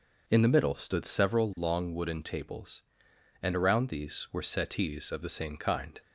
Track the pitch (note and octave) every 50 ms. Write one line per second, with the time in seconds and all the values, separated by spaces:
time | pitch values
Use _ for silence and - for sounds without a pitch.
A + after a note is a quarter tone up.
0 | _ _ _ _ _ _ A2 A2+ A2 A#2+ C#3 D3+ - C#2+ C#2+ - - - F#2+ F2
1 | - - - - G2+ G2 A2 A#2 A2+ G#2+ F#2+ F2+ E2+ E2 E2+ F2 F2+ F2 E2+ E2+
2 | E2+ D#2+ E2 D#2+ D#2+ - - D#2 C#2 - - - - - - - _ _ _ _
3 | _ _ _ _ _ _ _ _ - F#2 F2+ F2+ F2+ F#2+ G#2 A#2 B2+ B2+ - D2
4 | D2 D2+ - - - - - F2+ - - - F#2+ E2+ - - - G2 D#2 D2 D2+
5 | - - D#2+ D2+ D#2+ E2 - - E2 D2+ D2+ - - G2 F2+ C#2 - D#2 - -
6 | _ _